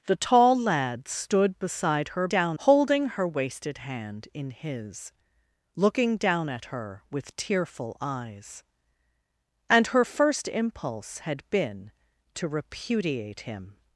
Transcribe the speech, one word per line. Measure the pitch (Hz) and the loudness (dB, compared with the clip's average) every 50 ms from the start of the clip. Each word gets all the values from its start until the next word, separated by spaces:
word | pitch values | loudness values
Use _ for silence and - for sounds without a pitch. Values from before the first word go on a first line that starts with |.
| _ | _
The | - 190 | 0 0
tall | - - - 254 240 240 247 262 | 0 4 6 8 8 8 8 6
lad | 254 240 220 170 143 131 123 120 123 - | 4 2 2 2 2 2 0 -2 -6 -8
stood | - - - - _ 208 190 196 202 190 _ | -10 -10 -10 -2 _ 4 4 4 4 2 _
beside | 190 180 - - - 165 151 147 151 - | -8 -6 -4 -2 0 2 2 2 0 -2
her | - 180 180 | -2 -2 0
down, | 180 208 190 175 170 160 | 2 2 2 2 2 -2
holding | - - 269 285 285 285 269 285 285 285 247 | 2 6 6 8 8 8 4 2 2 2 -2
her | - - 185 | -2 -2 -2
wasted | 175 151 143 131 131 - - - 151 135 - | -2 0 -2 -2 -2 -6 -8 -8 -8 -8 -8
hand | 123 131 131 120 110 104 104 107 - - _ | -10 -8 -8 -8 -8 -8 -10 -10 -12 -12 _
in | 147 139 135 | -10 -10 -10
his, | 117 - - 156 139 120 107 104 - - - - _ _ _ _ _ _ _ _ _ _ _ _ _ | -10 -10 -8 -8 -6 -6 -8 -10 -12 -14 -16 -18 _ _ _ _ _ _ _ _ _ _ _ _ _
looking | 160 190 208 - 262 247 233 226 | 2 2 2 4 2 0 0 0
down | 202 - 190 175 170 165 147 | 0 0 0 2 0 0 -4
at | 131 117 - | -6 -8 -8
her | - - 123 110 101 95 101 _ _ | -10 -8 -8 -8 -8 -12 -14 _ _
with | - 143 - - _ | -8 -8 -8 -8 _
tearful | - - - 202 185 175 - - - 127 113 - _ | -12 -4 -2 0 -2 -2 -4 -6 -10 -8 -8 -8 _
eyes; | 131 143 139 127 120 113 104 101 104 - - - _ _ _ _ _ _ _ _ _ _ _ _ _ _ _ _ _ _ _ _ _ _ | -6 -6 -6 -6 -8 -10 -14 -16 -18 -18 -20 -20 _ _ _ _ _ _ _ _ _ _ _ _ _ _ _ _ _ _ _ _ _ _
and | - 233 226 | 4 4 4
her | - - 254 240 | 4 2 2 2
first | - - - 294 302 285 - - - | 2 2 2 2 2 2 -2 -6 -6
impulse | - 220 233 233 - - - 135 113 110 104 - - - | -4 -4 -4 -4 -6 -6 -8 -6 -6 -8 -12 -14 -16 -10
had | - 165 143 139 - _ | -8 -8 -8 -8 -6 _
been | - 202 160 113 101 98 98 107 _ _ _ _ _ _ _ _ _ | 0 0 0 -2 -6 -12 -16 -18 _ _ _ _ _ _ _ _ _
to | - 175 | -6 -6
repudiate | 156 147 151 - _ - - - - 240 220 180 165 139 120 104 107 101 - | -4 -4 -4 -6 _ -16 -14 -4 -2 -2 0 0 -2 -2 -4 -6 -8 -12 -12
him. | - 127 110 98 92 98 101 _ _ _ _ | -10 -10 -10 -10 -12 -14 -18 _ _ _ _